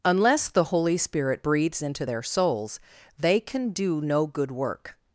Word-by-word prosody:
Unless 220 +11 +4
the 180 -3 +3
Holy 170 0 +1
Spirit 145 -7 -1
breathes 150 +2 +1
into 145 0 -5
their 120 -4 -4
souls, 115 - -1 0.4
they 180 +6 +4
can 255 +1 -4
do 180 -5 -2
no 150 +1 +1
good 145 -3 -4
work. 135 +2 -6
160 Hz, 165 wpm, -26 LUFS, 145-180 Hz, 0.4 s, Unless